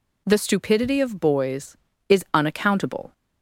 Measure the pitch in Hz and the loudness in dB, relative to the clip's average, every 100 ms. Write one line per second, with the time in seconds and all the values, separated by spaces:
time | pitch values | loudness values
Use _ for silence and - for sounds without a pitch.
0 | _ _ - 208 - 196 - 214 247 277 | _ _ 0 0 2 -2 0 0 0 -2
1 | 262 196 160 143 135 135 - _ _ _ | -2 -2 0 0 -2 -6 -12 _ _ _
2 | _ 196 - 156 151 - 208 196 135 - | _ 2 4 0 0 0 0 0 -2 -6
3 | - _ _ _ | -12 _ _ _